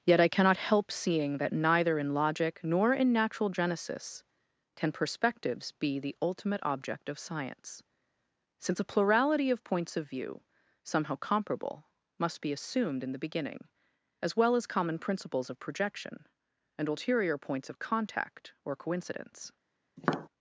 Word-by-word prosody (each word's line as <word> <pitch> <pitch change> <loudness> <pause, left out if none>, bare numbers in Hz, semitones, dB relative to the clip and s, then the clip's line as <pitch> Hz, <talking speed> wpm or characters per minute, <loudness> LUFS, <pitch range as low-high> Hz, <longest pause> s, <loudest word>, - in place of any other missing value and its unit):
Yet 175 -1 +8
I 170 - +10
cannot 190 +1 +6
help 210 0 +3
seeing 150 -6 0
that 145 - -1
neither 165 0 +4
in 145 -1 -1
logic 155 +2 +1
nor 185 +9 +4
in 260 -2 +4
natural 220 -1 +2
genesis 180 - -3 0.5
can 160 -2 0
perspectives 165 - -1
be 140 -2 -1
the 140 0 -6
ultimate 200 +3 -1
object 140 -2 -3
of 145 +1 -6
science, 150 -6 -8 0.7
since 180 +1 -2
a 205 - 0
plurality 255 +9 +4
of 245 - 0
points 175 -3 -2
of 160 -4 -4
view, 125 - -7 0.4
somehow 155 -3 0
comparable, 205 -3 -2 0.3
must 170 -1 -2
be 150 - -2
assumed 145 - -2
in 130 - -4
the 135 - -6
beginning, 160 +1 -5 0.6
as 170 - -1
well 230 +2 +6
as 240 -3 +1
common 170 -4 0
principles 165 -9 -3
of 130 - -10
projection, 200 +7 -5 0.5
and 150 - -2
ulterior 165 - +1
points 135 -1 -6
of - - -11
contact 225 -2 -3
or 140 - -3
coincidence. 175 +5 -7
170 Hz, 145 wpm, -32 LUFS, 150-205 Hz, 0.7 s, I